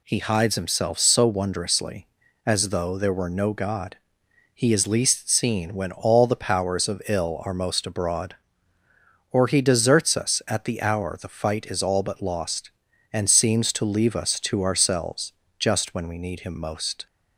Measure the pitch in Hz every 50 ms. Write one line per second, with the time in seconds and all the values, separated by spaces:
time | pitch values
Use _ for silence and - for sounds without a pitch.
0 | _ - 117 101 - - 110 110 113 110 - 107 85 - - - 95 85 82 -
1 | - - - - 120 117 101 98 98 101 92 87 85 - - - - 85 - 95
2 | - _ _ _ _ _ _ _ _ 120 110 98 104 98 101 87 87 90 92 95
3 | 101 101 92 95 90 87 87 95 101 104 104 - 101 101 110 101 87 92 - _
4 | _ _ _ _ _ _ _ _ _ _ _ _ - 117 110 98 95 98 107 117
5 | 127 135 - - - - - - - 120 110 95 85 82 101 95 95 90 - -
6 | - 113 113 120 123 120 127 - - - 104 92 92 90 90 87 - - 104 92
7 | - - 107 95 85 85 80 69 - 98 92 90 92 87 - - - 95 87 92
8 | 90 85 85 85 87 92 - _ _ _ _ _ _ _ _ _ _ _ _ _
9 | _ _ _ _ _ _ - 127 127 120 151 143 127 135 127 117 110 127 139 165
10 | - - - - - - - - - - 117 107 _ - 117 - - 104 107 107
11 | 98 85 82 - - 98 - - - 104 104 107 - - 98 87 92 92 95 98
12 | 98 98 90 - 101 92 87 85 78 - - - - - _ _ _ _ _ _
13 | _ _ - 110 101 95 - - - 113 110 113 113 - - - 120 107 101 107
14 | 113 117 - 87 85 - - - - - - 101 95 95 92 - - - 95 85
15 | 82 82 - - - - _ _ _ _ _ _ - 117 101 - - - - 92
16 | 85 82 85 85 87 90 90 87 - 92 82 82 82 78 80 - - - - -
17 | - _ _ _ _ _ _